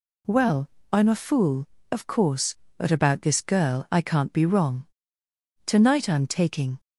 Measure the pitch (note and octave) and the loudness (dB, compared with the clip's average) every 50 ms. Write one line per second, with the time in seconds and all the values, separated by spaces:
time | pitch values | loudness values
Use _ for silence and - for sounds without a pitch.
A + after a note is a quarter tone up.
0 | _ _ _ _ _ - G3+ C4 C4 A3 D#3 C3+ C#3+ - _ - - _ - G3+ | _ _ _ _ _ -2 0 2 2 2 0 -2 -4 -6 _ -20 -8 _ 2 2
1 | G#3+ A3 A3 - - - D4+ C4 G3 D3+ C3+ C3+ C#3+ _ - - _ _ - A#3 | 4 4 2 0 -2 -2 0 2 2 2 0 -2 -6 _ -16 -20 _ _ -8 -8
2 | - - - A#3+ G3+ D3+ C3+ C3+ - - - _ - - _ _ - E3 E3 C#3+ | -8 -6 -2 0 0 0 0 -2 -6 -6 -8 _ -20 -20 _ _ -2 -2 0 2
3 | D#3 C#3+ C#3 C#3+ - D#3 C#3 - - - G3 F#3+ E3 C3+ B2+ C3 - _ - F3 | 2 0 0 0 -2 -2 -2 -2 -4 -2 0 0 0 0 -2 -4 -4 _ -2 -2
4 | D#3+ - E3 D3 C3+ - - D#3+ D#3+ E3+ G3+ G3+ E3 C3+ B2+ B2+ C#3 _ _ _ | 0 0 0 0 0 0 0 0 0 2 2 0 0 0 -4 -6 -10 _ _ _
5 | _ _ _ _ _ _ _ _ _ _ _ _ _ - - G#3+ A3 B3+ C#4+ D4 | _ _ _ _ _ _ _ _ _ _ _ _ _ 0 4 4 4 4 4 0
6 | - - D#3+ C#3+ C#3 - - - F3 D#3 - - C#3 C3 B2+ - _ _ _ | 0 -2 -2 -2 -2 -2 -2 -2 -2 -2 -2 -4 -6 -6 -6 -10 _ _ _